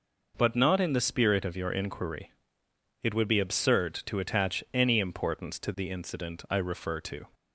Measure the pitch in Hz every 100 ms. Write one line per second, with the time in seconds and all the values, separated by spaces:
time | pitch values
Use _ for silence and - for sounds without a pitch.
0 | _ _ _ - 120 120 135 190 180 131
1 | - - 110 101 92 90 92 92 98 -
2 | 85 78 - _ _ _ _ _ _ _
3 | 117 107 107 107 92 - - 113 87 -
4 | - 101 92 107 95 - - 127 127 113
5 | 92 - 85 80 80 - - 98 90 92
6 | 87 90 87 85 - 98 90 87 - 80
7 | - 73 - _ _